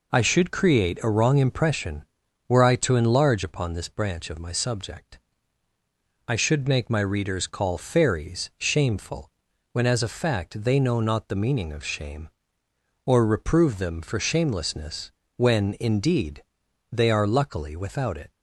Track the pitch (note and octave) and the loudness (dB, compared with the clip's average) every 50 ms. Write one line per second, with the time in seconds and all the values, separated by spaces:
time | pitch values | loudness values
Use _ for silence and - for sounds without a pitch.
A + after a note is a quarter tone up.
0 | _ _ - B2+ A2 - - D3+ B2+ - - - - F#3 D3 A#2 F#2+ F2 F2 - | _ _ 0 0 2 4 2 2 2 2 0 2 2 4 4 4 4 2 -2 -2
1 | - A2+ G#2 G#2+ A2+ B2 C#3 C#3+ C3+ B2+ - - D#3 D#3+ D3 - - F2+ D2+ D2+ | -2 0 2 4 4 4 4 4 4 2 2 0 0 0 0 -2 -6 -8 -8 -10
2 | - _ _ _ _ _ _ _ _ _ B2 B2+ B2+ B2 B2+ A#2 - - B2+ A#2+ | -12 _ _ _ _ _ _ _ _ _ 6 6 6 6 6 2 2 2 4 4
3 | A#2 A2+ A#2 C3+ D3+ C#3+ A#2+ G2+ G2 F2+ - - F2 E2+ E2+ F2 E2+ - _ - | 4 4 4 4 4 4 2 0 -2 -8 -6 -8 -6 -6 -6 -8 -8 -8 _ -6
4 | G#2+ G2+ F2 E2 - - D#2+ D#2+ E2+ F2 F2+ - - B2+ A#2 G2 - - - - | -4 -4 -6 -8 -10 -12 -12 -10 -10 -8 -6 -6 -4 -4 -6 -6 -8 -12 -14 -16
5 | _ _ - - _ _ _ _ _ _ _ _ _ _ _ _ _ _ _ _ | _ _ -20 -20 _ _ _ _ _ _ _ _ _ _ _ _ _ _ _ _
6 | _ _ _ _ _ - A#2 G#2+ - - D#3 D3 B2+ C3+ C3+ B2+ A2+ - A2+ G#2 | _ _ _ _ _ -4 -2 -2 0 0 0 0 2 0 0 0 0 0 0 0
7 | G2+ F#2+ G2+ G2+ G2 G2+ F#2+ F#2 - - - - G#2 F#2 F2 F2 - - - E3 | 0 0 -2 -2 -2 -4 -4 -4 -6 -8 -4 -4 -2 -2 -2 -4 -8 -2 2 2
8 | E3 B2+ F#2 D#2 D2+ E2 F2 - - - _ _ - - - D3+ C#3+ B2+ G#2 F#2 | 2 2 2 -2 -6 -12 -10 -10 -12 -12 _ _ -4 -2 0 2 2 0 0 -4
9 | - - - - - _ _ _ _ _ _ _ _ _ _ B2 A#2+ B2 B2 A2+ | -6 -12 -14 -14 -14 _ _ _ _ _ _ _ _ _ _ 0 2 2 2 0
10 | A#2 G#2+ - - - E3 C3 G2+ G#2 _ - A2 G#2 A#2+ C3+ C#3 C3+ B2 A#2+ A#2 | -2 -4 -6 -4 -2 -2 -2 -2 -4 _ -12 -4 0 2 2 2 2 2 2 0
11 | A2 A2 A2 A2 - _ G#2+ G2 G2+ B2 D3 A#2+ F2 D#2 D2 D2+ - - - - | 0 0 0 -2 -4 _ -4 -2 0 0 0 -2 -4 -6 -8 -8 -8 -8 -8 -8
12 | D2+ D2 D2 D2+ D#2+ - _ _ _ _ _ _ _ _ _ _ _ _ _ _ | -8 -12 -10 -12 -14 -16 _ _ _ _ _ _ _ _ _ _ _ _ _ _
13 | _ - B2+ A#2+ A2+ G#2+ G#2+ G#2 _ - D#3 E3 E3+ D3 A2 F#2 F#2+ F2 E2+ E2 | _ 2 2 4 4 2 0 -2 _ 0 2 4 4 2 0 -4 -6 -6 -6 -8
14 | E2 - - G2+ - - - E3 E3+ D3 A2 F2 - - - - D2+ D#2 - - | -8 -6 -6 -4 -4 -2 0 0 0 0 -2 -2 -4 -6 -8 -8 -10 -10 -12 -12
15 | - - _ _ _ _ _ - A#2+ B2 A#2 G#2 G2+ G2 G2+ - - A#2 G#2+ G2+ | -14 -16 _ _ _ _ _ 2 2 4 4 4 2 0 -2 -2 -2 0 0 0
16 | G#2 D#3 F#3 C#3+ F2 D2 D2 - _ _ _ _ _ _ _ _ _ _ - A2 | 2 0 0 0 -2 -4 -8 -14 _ _ _ _ _ _ _ _ _ _ -2 0
17 | A#2 A2+ A2 G#2+ G#2 G2+ A2 C#3 C#3+ - - E2+ D2 D2+ D#2 E2+ G2 G2 - C#3+ | 2 4 4 4 2 2 2 2 0 0 -4 -8 -8 -8 -8 -8 -8 -6 -6 -4
18 | C3+ A2+ E2 C#2+ C#2 - _ _ | -4 -4 -6 -8 -12 -16 _ _